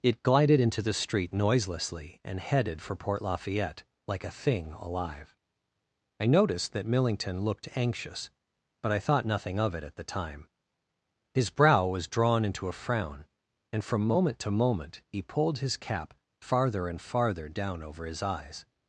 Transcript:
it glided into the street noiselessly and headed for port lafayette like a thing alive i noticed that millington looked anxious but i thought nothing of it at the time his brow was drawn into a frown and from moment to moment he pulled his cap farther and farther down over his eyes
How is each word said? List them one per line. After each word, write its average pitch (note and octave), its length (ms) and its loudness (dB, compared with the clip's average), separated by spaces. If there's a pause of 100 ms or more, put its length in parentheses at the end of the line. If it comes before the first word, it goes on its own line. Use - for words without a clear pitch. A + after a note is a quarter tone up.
it A#2+ 200 2
glided C#3+ 380 6
into A2+ 220 2
the G#2 120 0
street F#2 400 -2
noiselessly F#2+ 880 0
and F#2+ 160 -6
headed G2+ 400 0
for - 160 -6
port G2+ 260 -4
lafayette G2 640 -2 (240)
like F#2+ 160 -4
a F#2 60 -6
thing E2+ 420 -2
alive E2+ 640 -6 (800)
i G#2+ 80 0
noticed C#3 460 4
that G#2+ 140 -4
millington A2 560 0
looked G#2 340 -2
anxious A#2+ 540 -4 (520)
but A2 100 0
i G2+ 80 2
thought B2+ 260 2
nothing G2+ 340 -2
of G#2+ 140 2
it D#2 100 -6
at - 120 -14
the E2+ 80 -10
time D#2 440 -8 (880)
his B2 160 2
brow C#3+ 360 6
was F#2 220 -2
drawn A#2 380 2
into F#2+ 220 -4
a F2 40 -4
frown D#2+ 540 -4 (480)
and G#2+ 100 -2
from G#2+ 240 0
moment D3+ 320 2
to G#2 120 -4
moment G#2 580 0
he G2+ 120 -6
pulled D3+ 360 -2
his C3+ 180 -4
cap E2+ 380 -6 (260)
farther A#2 480 0
and E2+ 120 -6
farther G2 500 -2
down F2+ 320 -4
over D#2 240 -10
his D#2+ 160 -6
eyes E2+ 420 -6 (240)